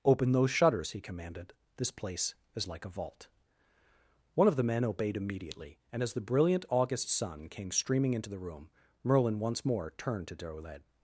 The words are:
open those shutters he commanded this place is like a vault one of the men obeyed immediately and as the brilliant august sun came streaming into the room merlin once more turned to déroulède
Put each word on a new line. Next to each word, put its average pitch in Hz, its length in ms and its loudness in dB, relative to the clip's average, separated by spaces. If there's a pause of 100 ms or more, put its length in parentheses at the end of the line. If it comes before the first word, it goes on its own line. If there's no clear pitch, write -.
open 131 280 6
those 131 180 6
shutters 127 420 4
he 101 100 -8
commanded 85 520 -10 (240)
this 123 140 0
place - 440 -4 (200)
is 107 120 -4
like 85 180 -8
a 101 40 -8
vault 87 380 -8 (1040)
one 190 140 6
of 175 80 4
the 131 80 2
men 117 200 2
obeyed 104 340 -2
immediately 92 600 -8 (140)
and 120 100 -4
as 120 120 -4
the 123 80 -2
brilliant 151 480 2
august 127 400 0
sun 80 400 -4
came 95 220 -8
streaming 131 420 0
into 110 160 -6
the 101 100 -8
room 82 320 -10 (340)
merlin 120 360 4
once 117 260 -2
more 104 320 -2
turned 101 300 -4
to 87 80 -10
déroulède 78 460 -10 (220)